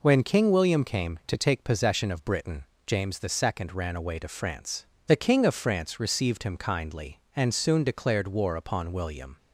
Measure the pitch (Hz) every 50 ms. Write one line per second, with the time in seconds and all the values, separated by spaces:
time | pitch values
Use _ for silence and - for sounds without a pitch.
0 | - 147 139 135 120 - - 202 220 214 185 185 185 185 165 151 127 - - 98
1 | 87 82 82 - _ - - - - 143 139 - _ - 120 101 - 110 98 -
2 | - 101 92 85 _ - 98 87 - - 82 71 - _ _ _ _ - 113 98
3 | 98 98 92 - - 92 - - 139 117 - - 98 82 90 92 90 90 85 85
4 | 85 87 82 80 - - - - - 92 80 - - - - - - _ _ _
5 | _ - 156 - - - 247 269 247 180 - - - 127 101 87 80 - - -
6 | 117 101 - - 131 123 113 - - 107 90 - - - 95 82 80 78 78 78
7 | 76 67 69 _ _ _ _ 143 131 123 107 - - 160 160 160 147 127 - -
8 | - 131 110 104 95 98 95 107 101 90 82 80 - - 104 92 82 82 87 92
9 | 85 80 76 65 65 65 65 _ _ _